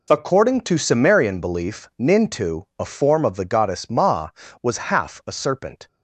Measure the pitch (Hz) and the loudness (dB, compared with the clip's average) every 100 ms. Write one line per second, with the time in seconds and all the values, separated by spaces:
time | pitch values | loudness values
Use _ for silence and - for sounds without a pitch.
0 | _ 147 - 185 233 262 - 165 - 120 | _ 0 2 2 4 0 0 -2 2 2
1 | 147 208 113 95 90 87 87 - - - | 4 4 2 -2 -4 -4 -4 -8 -20 -4
2 | 127 208 214 - 90 80 - - - - | 2 2 2 -2 -4 -4 -10 -10 -10 0
3 | 143 156 131 95 92 113 104 90 - 120 | 2 2 0 -2 -2 0 0 -4 -4 0
4 | 190 95 78 - - - 123 113 - 185 | 2 0 -6 -14 -20 -4 -4 -4 -2 -2
5 | 82 - - - 139 131 78 - - _ | -2 -12 -14 -6 -4 -4 -8 -16 -20 _